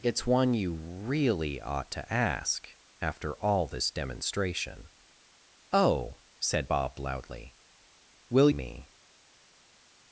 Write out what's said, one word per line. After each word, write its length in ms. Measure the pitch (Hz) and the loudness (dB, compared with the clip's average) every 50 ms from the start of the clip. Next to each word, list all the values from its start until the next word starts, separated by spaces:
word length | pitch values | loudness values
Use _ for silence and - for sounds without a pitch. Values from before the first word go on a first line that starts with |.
| - | 0
"It's 220 | 120 113 - - | 0 0 2 2
one 300 | 120 123 127 131 127 120 | 2 4 4 4 4 4
you 180 | 113 98 87 82 | 2 2 0 -2
really 880 | 80 80 82 87 95 101 117 139 156 143 127 101 80 80 76 71 60 | -4 -6 -8 -10 -8 -4 -2 0 2 4 4 4 2 0 -2 -2 -4
ought 300 | 53 58 71 71 65 - | -4 -4 -4 -4 -4 -4
to 220 | - 78 - - 110 | -8 -8 -6 -2 0
ask, 640 | 120 123 92 67 - - - - - - - - - - - - - | 0 0 0 0 -2 -2 -4 -4 -4 -6 -16 -20 -20 -20 -20 -10 -6
after 340 | 82 78 - - - 78 71 | -4 -4 -4 -4 -6 -6 -6
all 320 | - - 104 104 95 82 | -2 0 2 2 2 2
this 240 | - - 64 - - | 0 -2 -4 -4 -2
demonstration." 960 | - 78 71 65 60 - - - - 101 95 92 87 - - - 50 50 53 - _ _ - - - _ - _ _ _ - _ - _ _ - | -2 -2 -4 -4 -4 -4 -6 -4 -2 -2 -2 -2 -2 -4 -6 -6 -8 -14 -16 -18 _ _ -20 -20 -20 _ -20 _ _ _ -20 _ -20 _ _ 0
"Oh!" 500 | - 196 196 131 82 67 60 55 - - - - _ - | 2 4 4 4 4 2 0 -6 -10 -16 -20 -20 _ -6
said 320 | - - - 82 69 67 | -4 0 0 0 0 2
Bob 320 | 78 69 67 65 - - | 0 0 0 -2 -4 -6
loudly. 560 | 69 67 65 65 50 - 60 58 57 64 - _ - _ - _ - - - - _ _ _ _ _ _ | -4 -4 -4 -6 -8 -10 -12 -12 -12 -16 -18 _ -20 _ -20 _ -20 -20 -20 -20 _ _ _ _ _ _
"Will 200 | 117 131 143 147 | 4 6 6 6
me?" 420 | - 71 65 60 57 62 67 - _ _ _ _ _ _ _ _ _ _ _ _ _ _ _ _ _ _ _ _ _ _ _ _ | 6 2 -4 -8 -10 -12 -16 -18 _ _ _ _ _ _ _ _ _ _ _ _ _ _ _ _ _ _ _ _ _ _ _ _